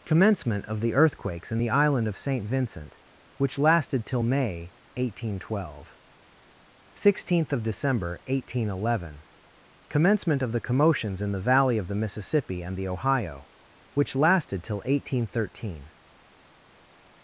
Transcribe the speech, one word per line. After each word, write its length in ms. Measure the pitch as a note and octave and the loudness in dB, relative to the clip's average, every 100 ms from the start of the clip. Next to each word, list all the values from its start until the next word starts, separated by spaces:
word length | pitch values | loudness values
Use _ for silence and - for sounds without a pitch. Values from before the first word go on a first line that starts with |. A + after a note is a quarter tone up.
Commencement 600 | - D#3+ G3+ G#3 A#2+ G#2 | 2 4 4 4 0 -2
of 160 | - G#2+ | -2 -2
the 140 | A#2 | 0
earthquakes 560 | G#2 D#3 - G2 E2+ - | 4 4 2 -6 -6 -4
in 80 | A2+ | -2
the 120 | A#2 | 0
island 380 | B2+ D3 C3+ A2 | 2 2 2 0
of 100 | G2 | -2
Saint 300 | - C3+ G#2 | -4 -4 -2
Vincent, 500 | C3 B2+ - D2 - - - - - | -2 -2 -6 -12 -18 -20 -20 -20 -2
which 220 | C#3 - | -2 2
lasted 480 | D3+ E3 - B2+ - | 4 4 2 -4 -2
till 160 | B2+ | -2
May 540 | A#2 C#3 A#2+ E2+ E2+ - - - | 0 0 0 -4 -10 -16 -12 -4
eighteen 440 | B2+ - A2+ G2 | -4 -4 -6 -4
twelve. 580 | - G#2+ E2+ D2 D2+ - - - - - - - - _ - | -4 -6 -6 -12 -18 -20 -20 -20 -20 -20 -20 -20 -20 _ -14
Sixteenth 600 | - G#3 G3 - F3 D#3+ | 0 0 0 0 0 2
of 120 | C3 | -2
December, 580 | A2 G#2+ C#3+ B2 F2 F2 - | -2 0 0 0 -2 -6 -4
eighteen 400 | C3+ - B2+ G#2+ | -4 -2 -2 -2
eleven. 540 | F#2+ A2 A2+ E2 C#2+ - - - - - - - | -2 0 -2 -4 -12 -20 -20 -20 -20 -20 -20 -2
Commencement 520 | D3 E3+ G#3+ - C#3 | 2 4 4 2 0
of 120 | B2+ | 0
the 80 | A2+ | -2
commotions 600 | - B2+ D#3 D3+ G#2+ F#2+ | 0 4 4 4 -2 -2
in 120 | G2+ | -2
the 80 | G2 | 0
valley 380 | G2+ C3 C3+ A2+ | 2 4 4 0
of 100 | F#2 | 0
the 80 | G2+ | -2
Mississippi 680 | G#2+ - - D#3 - F2+ | -2 -4 0 0 0 -6
and 140 | F2 F#2+ | -4 -4
the 120 | F#2+ | -4
Ohio, 600 | F2+ C3+ C3+ F2+ C#2 - - - - - | -2 0 0 -2 -8 -16 -20 -20 -20 -6
which 220 | - C#3+ C3 | -2 0 2
lasted 460 | D#3 F#3 - F#2 | 4 2 0 -6
till 200 | - G#2 A#2+ | -4 -6 0
eighteen 400 | C#3+ - B2+ A2+ | -2 0 -2 -2
thirteen. 640 | A#2 G#2 - A2 D#2 C#2+ - - - - - - _ _ - - - - - | -2 -4 -6 -8 -8 -14 -20 -20 -20 -20 -20 -20 _ _ -20 -20 -20 -20 -20